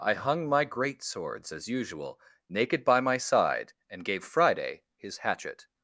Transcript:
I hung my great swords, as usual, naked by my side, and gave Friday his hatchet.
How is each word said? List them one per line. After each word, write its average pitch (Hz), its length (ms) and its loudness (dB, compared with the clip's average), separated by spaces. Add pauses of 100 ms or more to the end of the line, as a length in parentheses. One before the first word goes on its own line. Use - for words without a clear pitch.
I 104 120 2
hung 147 340 0
my 143 160 4
great 135 380 -4
swords, - 480 -8
as 80 160 -10
usual, 85 520 -4 (300)
naked 123 340 0
by 127 180 6
my 127 160 0
side, 78 560 2 (140)
and 90 160 -14
gave 95 220 -4
Friday 82 600 0 (120)
his - 220 -12
hatchet. - 480 -4 (180)